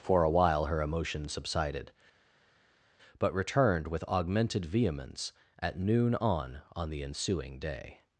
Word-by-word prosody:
For 90 -3 +5
a 80 - +4
while 80 -3 +5
her 80 0 -1
emotion 75 -1 -2
subsided, 75 - -3 1.3
but - - +2
returned 95 - +3
with 80 0 -4
augmented 100 +2 +1
vehemence 80 - -1 0.3
at - - -3
noon 120 +5 +3
on 75 - -1
on 85 -2 -4
the 75 -2 -6
ensuing 70 -1 -3
day. - - -8
85 Hz, 130 wpm, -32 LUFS, 75-100 Hz, 1.3 s, For